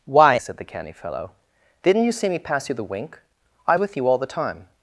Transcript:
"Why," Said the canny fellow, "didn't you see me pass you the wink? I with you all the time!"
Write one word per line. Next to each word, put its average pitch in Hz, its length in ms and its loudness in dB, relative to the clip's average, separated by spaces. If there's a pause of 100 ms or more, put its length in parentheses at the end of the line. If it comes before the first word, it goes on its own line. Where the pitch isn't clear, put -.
"Why," 139 320 6
Said 95 200 -8
the - 80 -12
canny 80 260 -12
fellow, 78 400 -10 (520)
"didn't 220 220 4
you 240 60 0
see 220 180 -4
me 175 100 -4
pass 143 300 -6
you 135 60 -2
the 113 80 -8
wink? 98 340 -10 (500)
I 170 120 4
with 196 160 -4
you 127 120 0
all 127 100 2
the 131 80 -4
time!" 95 400 -8 (160)